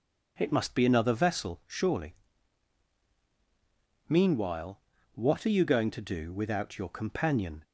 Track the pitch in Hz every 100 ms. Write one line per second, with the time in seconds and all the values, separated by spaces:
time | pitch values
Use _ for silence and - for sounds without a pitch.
0 | _ _ _ - 170 143 - - 123 123
1 | 113 117 175 - 95 85 _ - 185 120
2 | 78 - _ _ _ _ _ _ _ _
3 | _ _ _ _ _ _ _ _ _ _
4 | _ 160 190 131 95 82 85 101 _ _
5 | _ - 120 165 226 202 160 127 110 -
6 | 101 87 80 92 110 101 - - 92 -
7 | 110 - 160 135 90 78 -